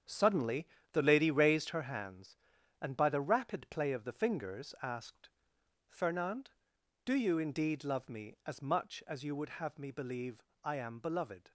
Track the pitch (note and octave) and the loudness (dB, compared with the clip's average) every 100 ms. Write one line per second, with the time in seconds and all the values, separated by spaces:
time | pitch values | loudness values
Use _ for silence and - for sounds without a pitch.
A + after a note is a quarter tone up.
0 | - - G#3 F#3+ A2+ C3 - _ _ D#3+ | -14 2 4 4 0 -2 -6 _ _ 2
1 | C#3+ D3 D#3+ C#3 D3+ D#3 - E3 C3 A#2+ | 8 8 8 6 6 6 0 -6 -4 -6
2 | G2 F#2 F#2+ - _ _ _ _ C#3+ B2+ | -8 -12 -20 -20 _ _ _ _ -8 2
3 | D3+ C#3+ C#3+ A#3+ A#3+ C#3+ - - D3 B2+ | 2 2 2 0 0 -10 -8 -4 -2 -2
4 | A2+ - A#3 G3+ F#2+ G2+ C#3+ - C3 A#2+ | -6 -2 0 0 -4 -8 -10 -10 -6 -6
5 | - _ - _ _ _ _ _ _ - | -10 _ -20 _ _ _ _ _ _ -2
6 | F3 F3 F3+ A#3 C4+ _ _ _ _ _ | -2 0 -4 -6 -12 _ _ _ _ _
7 | - C4+ A3 E3 D#3 C#3 D#3 D3+ C#3+ C3+ | 0 2 4 2 0 0 0 0 -2 -4
8 | - A2+ G#2+ - - C#3+ C#3 F3 - - | -4 -10 -10 -12 -12 -8 0 0 -2 -14
9 | - C#3+ D3 C#3+ D3 - D#3+ - C#3 C3 | -10 -8 -6 -4 -6 -6 -8 -6 -10 -8
10 | B2+ B2 B2 A2 _ _ D3 D3 A#2 A#2 | -6 -4 -6 -8 _ _ -6 -4 -6 -6
11 | D#3+ F3 C3 F#2 - | -4 -2 -4 -8 -16